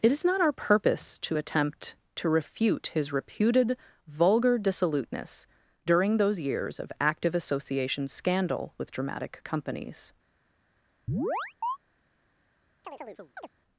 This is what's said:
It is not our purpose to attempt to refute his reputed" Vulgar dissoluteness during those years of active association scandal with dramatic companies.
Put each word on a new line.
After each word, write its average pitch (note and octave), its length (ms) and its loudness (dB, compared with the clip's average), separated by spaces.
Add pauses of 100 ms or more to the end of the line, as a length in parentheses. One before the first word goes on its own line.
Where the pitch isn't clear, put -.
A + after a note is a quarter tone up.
It A#3 80 6
is D4 140 -2
not F#4+ 160 2
our D#4 100 4
purpose - 680 0
to - 180 -4
attempt D3+ 600 -2 (200)
to - 140 -2
refute D#3+ 640 0
his D3 180 -2
reputed" A3 640 2 (320)
Vulgar G#3+ 500 4
dissoluteness F3+ 880 -2 (420)
during F#3+ 320 4
those G3+ 200 2
years A#2+ 400 -2
of - 220 -8
active D#3 340 2
association C#3 720 -2
scandal F3 720 -2
with - 140 -8
dramatic - 520 -8
companies. - 680 -8 (3750)